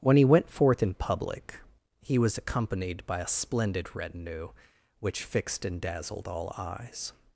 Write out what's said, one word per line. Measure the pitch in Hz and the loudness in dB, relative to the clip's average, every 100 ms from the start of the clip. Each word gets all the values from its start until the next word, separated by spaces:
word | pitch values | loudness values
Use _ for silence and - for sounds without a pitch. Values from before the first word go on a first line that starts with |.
When | - 143 | 8 8
he | |
went | 131 165 - | 10 8 4
forth | - 139 123 | 4 4 4
in | 98 | 0
public, | 92 - 92 50 - - - - _ _ _ | -2 -4 -2 -4 -8 -12 -20 -20 _ _ _
he | - 127 | -2 2
was | 117 | 2
accompanied | - - 123 110 95 92 90 | 0 -4 -4 -2 -4 -6 -8
by | - 90 | -6 -6
a | 87 | -4
splendid | - - 120 107 90 87 | -4 -2 -2 0 -2 -6
retinue, | - 85 87 82 80 82 - _ _ _ _ | -8 -10 -10 -10 -10 -10 -14 _ _ _ _
which | 104 - | -4 -4
fixed | - 113 - - | -4 -4 -2 -6
and | 98 90 | -6 -6
dazzled | 90 85 - 98 90 | -6 -6 -8 -10 -8
all | 85 85 - | -8 -6 -8
eyes. | 87 90 120 - - - _ | -8 -8 -12 -12 -12 -14 _